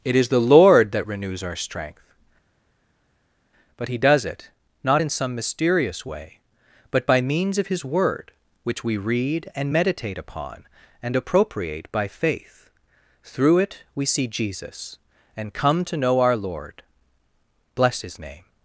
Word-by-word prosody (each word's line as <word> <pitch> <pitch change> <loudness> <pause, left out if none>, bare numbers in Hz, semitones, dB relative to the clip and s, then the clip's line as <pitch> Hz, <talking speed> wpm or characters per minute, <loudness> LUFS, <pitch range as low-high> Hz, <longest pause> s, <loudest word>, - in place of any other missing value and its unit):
It 125 -2 -1
is 130 -2 +4
the 125 -3 +3
Lord 145 - +9
that - - -2
renews 100 -3 -7
our 90 -2 -7
strength, - - -9 1.6
but 120 0 -7
He 125 - -4
does 140 +3 +4
it - - -10 0.3
not 145 +4 +3
in 155 -2 -2
some 130 -3 -3
mysterious 160 +6 -1
way, 75 +1 -13 0.5
but 130 -1 0
by 130 0 +5
means 175 +10 -2
of 195 - 0
His 185 -6 -4
Word, 175 +8 -2 0.3
which 120 - -5
we 115 -2 -2
read 120 +10 -3
and 140 +1 -4
meditate 160 - -1
upon - - -12 0.4
and 120 +2 -3
appropriate 105 - -1
by 105 -2 -2
faith. 155 +9 -5 0.5
Through 155 +7 +3
it 195 +2 -3
we 140 - -3
see 135 -1 +1
Jesus 110 -4 -7 0.4
and 110 -1 -9
come 150 +5 +1
to 175 - -6
know 130 -2 +2
our 125 -1 +4
Lord. 95 -4 -10 0.9
Bless 125 0 +1
His 90 -1 -12
name! - - -17
130 Hz, 150 wpm, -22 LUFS, 110-155 Hz, 1.6 s, Lord